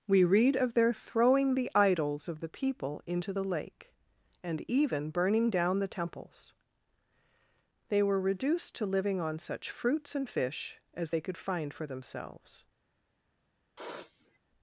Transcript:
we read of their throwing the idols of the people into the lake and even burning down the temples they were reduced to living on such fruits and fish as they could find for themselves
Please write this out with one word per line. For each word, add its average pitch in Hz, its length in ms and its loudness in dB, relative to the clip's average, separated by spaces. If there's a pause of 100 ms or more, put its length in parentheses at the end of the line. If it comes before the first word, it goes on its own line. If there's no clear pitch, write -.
we 196 160 6
read 214 320 6
of 240 180 0
their 233 200 4
throwing 262 600 2
the 254 200 -2
idols 165 520 4
of 156 120 -6
the 165 100 -6
people 151 560 -4
into 180 280 -2
the 190 140 -2
lake - 480 -6 (500)
and 165 260 -2
even 185 420 2
burning 208 400 2
down 185 300 2
the 196 80 -2
temples - 640 -8 (1400)
they 202 140 2
were 196 180 2
reduced 226 560 -2
to 220 80 -2
living 190 340 0
on 160 200 -2
such - 320 -8
fruits - 440 -4
and 277 140 -2
fish - 520 -4 (140)
as 170 180 -6
they 160 120 0
could - 180 -8
find 160 340 -4
for 156 140 -8
themselves - 760 -12 (2000)